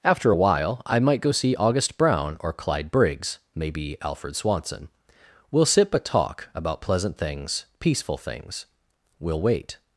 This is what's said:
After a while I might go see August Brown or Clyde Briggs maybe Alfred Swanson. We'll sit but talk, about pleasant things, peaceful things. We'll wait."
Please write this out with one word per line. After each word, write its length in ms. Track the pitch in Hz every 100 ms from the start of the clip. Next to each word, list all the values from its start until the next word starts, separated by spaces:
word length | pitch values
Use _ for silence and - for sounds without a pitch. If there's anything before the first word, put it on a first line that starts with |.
After 280 | 170 185 120
a 60 |
while 460 | 87 98 76 78 123 -
I 140 | 117
might 200 | 131 135
go 120 | 147
see 240 | 139 131 127
August 420 | 110 127 - -
Brown 380 | 160 85 73 76
or 120 | 82
Clyde 400 | - - 76 76
Briggs 480 | 131 95 71 - - _ -
maybe 400 | 78 78 73 73
Alfred 360 | 76 71 71 71
Swanson. 520 | 107 95 - - - _ _ _ - _ _
We'll 160 | 143 156
sit 240 | - 202
but 140 | 151
talk, 440 | - 110 73 - -
about 280 | - 80 76
pleasant 360 | - 92 95 -
things, 480 | 78 71 69 - - _
peaceful 380 | 170 139 - 71
things. 480 | - - - - - _ _ _ _ _
We'll 240 | 82 78
wait." 360 | 107 104 - - _